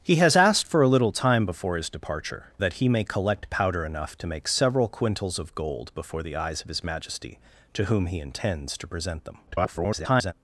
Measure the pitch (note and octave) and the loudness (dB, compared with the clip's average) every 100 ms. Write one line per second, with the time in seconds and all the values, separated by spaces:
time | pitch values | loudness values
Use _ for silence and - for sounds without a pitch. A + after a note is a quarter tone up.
0 | - E3 E3+ F3+ G3 G#3 - E3 C3 C3 | 4 6 8 8 6 4 2 4 6 6
1 | A2+ - C3 A#2+ G2 E2+ F#2+ E2+ D#2+ D#2 | 4 2 2 4 2 -2 -4 -4 -6 -10
2 | - D2+ - - - - F#2+ - B2+ A#2 | -8 -6 -6 -12 -16 -2 -2 2 2 2
3 | G#2 G#2+ F#2+ G2+ - - F#2+ F2+ D#2 D#2 | 0 0 0 0 -4 0 0 0 -4 -6
4 | - - F2 D#2 - - C3 C3 A2+ - | -8 -8 -8 -6 -4 2 2 2 0 0
5 | A2+ G2+ G2 - E2 - D#2 C2+ - - | -2 0 -4 -6 -8 -6 -6 -6 -8 -12
6 | - D#2+ E2 D2 D#2+ D#2+ - D#2+ E2+ D#2+ | -8 -8 -6 -6 -6 -6 -8 -8 -6 -8
7 | - - - - _ _ _ - G2 A2 | -8 -12 -12 -16 _ _ _ -4 0 0
8 | F2 E2+ C#2 - G#2+ D#2+ C#2+ - D#2+ E2+ | 0 -4 -8 -6 -4 -4 -8 -12 -10 -8
9 | F2 E2 - - _ - F#2 - F#2 - | -6 -8 -12 -20 _ -4 -4 -2 -2 -2
10 | - C3 G2 - | 2 0 0 -8